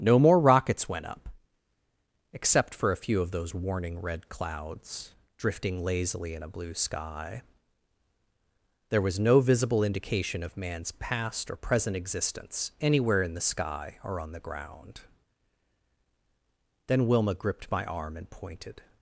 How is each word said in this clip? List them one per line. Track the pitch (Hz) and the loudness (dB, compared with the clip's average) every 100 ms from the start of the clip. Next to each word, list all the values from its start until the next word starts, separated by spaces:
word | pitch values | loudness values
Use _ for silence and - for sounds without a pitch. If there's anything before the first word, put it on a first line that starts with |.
No | 104 123 | 8 8
more | 151 180 | 8 8
rockets | 143 131 - 104 - | 8 6 4 -4 -4
went | 85 | -8
up. | - - - - _ _ _ _ _ _ _ _ _ | -8 -12 -14 -16 _ _ _ _ _ _ _ _ _
Except | - - 147 - | -4 2 2 2
for | - 107 | 0 0
a | 90 | 0
few | - 101 | 0 0
of | 87 | 0
those | 92 82 | -4 -6
warning | 87 95 92 87 85 | -6 -4 -4 -4 -6
red | 87 82 - | -6 -8 -10
clouds, | - 82 78 78 82 - - - _ _ _ | -8 -6 -6 -10 -12 -12 -14 -14 _ _ _
drifting | 113 - 101 90 | -2 -2 -4 -2
lazily | 90 90 90 87 85 | -2 0 -2 -4 -8
in | 80 | -8
a | 78 | -10
blue | 87 85 | -10 -10
sky, | 82 - 80 78 78 80 117 - _ _ _ _ _ _ _ _ _ _ _ _ _ _ | -6 -4 -4 -8 -8 -10 -10 -14 _ _ _ _ _ _ _ _ _ _ _ _ _ _
there | 107 | 2
was | 95 92 | 2 2
no | 110 135 | 6 8
visible | 127 120 120 117 | 8 2 4 2
indication | 104 98 - 101 90 95 | 2 -2 -2 -4 -2 -6
of | 85 - | -8 -8
man's | 90 85 85 | -8 -8 -10
past | - - 120 113 - - | -10 -6 -4 -4 -8 -10
or | |
present | - - 120 113 95 | -8 0 0 0 -4
existence | 95 90 - - - - - _ | -4 -4 -6 -8 -12 -10 -10 _
anywhere | 151 147 117 98 | 2 2 4 2
in | 90 | 2
the | 85 | -2
sky | - - 80 73 73 - | -4 -4 -6 -6 -10 -12
or | - 92 | -8 -6
on | 78 | -6
the | 82 | -10
ground. | 82 73 73 - - - - _ _ _ _ _ _ _ _ _ _ _ _ _ _ _ _ _ - | -10 -10 -10 -16 -18 -20 -20 _ _ _ _ _ _ _ _ _ _ _ _ _ _ _ _ _ 0
Then | 131 117 | 2 6
Wilma | 120 104 | 4 4
gripped | 90 104 - - | 0 -2 -4 -4
my | 95 | -4
arm | 87 85 78 80 | -2 -6 -8 -10
and | 98 | -14
pointed. | - 87 87 - - - _ | -12 -12 -12 -14 -16 -20 _